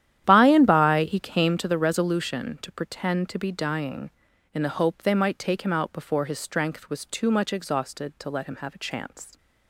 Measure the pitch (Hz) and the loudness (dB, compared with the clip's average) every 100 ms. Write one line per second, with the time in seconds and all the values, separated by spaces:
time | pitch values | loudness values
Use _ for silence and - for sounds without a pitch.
0 | _ _ - 202 254 311 240 160 151 156 | _ _ 6 8 8 8 6 6 6 4
1 | 160 196 - - 165 170 180 170 160 165 | 0 -4 -2 0 2 0 -2 0 0 0
2 | 175 170 - 127 - 151 - - 170 - | 0 -2 -4 -8 -8 -12 -16 -12 -12 -6
3 | 185 180 180 190 190 180 151 156 139 - | -4 -2 -4 -6 -6 -4 -4 -2 -6 -8
4 | - _ _ _ _ 156 147 - 165 - | -14 _ _ _ _ -4 -4 0 0 0
5 | 202 202 196 - - 185 196 165 151 - | -2 0 0 -2 -4 -4 -2 -2 -2 -8
6 | - 147 143 147 - 170 156 156 - 147 | -2 -2 -2 -8 -6 -4 -4 -6 -10 -10
7 | - - 226 214 202 196 - 143 127 - | -10 -4 0 0 -2 -6 -4 -4 -4 -10
8 | 147 _ 143 139 131 135 139 - - 127 | -12 _ -8 -8 -8 -10 -12 -10 -10 -8
9 | - - - _ _ _ | -10 -14 -20 _ _ _